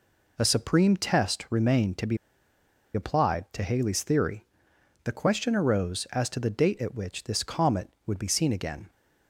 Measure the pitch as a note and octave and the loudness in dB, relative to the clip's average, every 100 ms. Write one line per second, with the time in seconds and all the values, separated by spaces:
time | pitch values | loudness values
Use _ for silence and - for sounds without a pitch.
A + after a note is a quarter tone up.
0 | _ _ _ - A#2 A#2+ - D#3+ F#3+ F#3+ | _ _ _ -2 0 0 2 4 4 2
1 | - E3 G2 - - A2+ A2+ C3 G2+ F#2 | 2 2 2 -4 -2 0 4 4 2 -2
2 | A2 A2+ _ _ _ _ _ _ _ G#2 | -4 -4 _ _ _ _ _ _ _ -6
3 | - D#3 B2 E2+ F#2+ - F2 B2 A#2 F#2+ | -2 2 2 0 -6 -8 -2 0 0 -2
4 | - D3+ F#2 G#2+ _ _ _ _ _ _ | 0 0 0 -4 _ _ _ _ _ _
5 | - - F#3+ G#3 - A3+ C#3+ G#2 F2+ F#2 | -10 0 0 0 -2 0 2 2 0 -4
6 | - C3 A#2+ - A#2 G#2 E3 G#3 A2+ A2+ | -6 -4 -4 -2 -4 2 0 0 -6 -6
7 | F#2 - - G#2+ - - D#3+ G2 - _ | -8 -10 -6 -6 -4 0 2 2 -4 _
8 | - F#2+ G2+ - D#3+ F#2+ E2 D2 G#2+ _ | -6 -6 -2 0 0 0 -4 -8 -14 _
9 | _ _ | _ _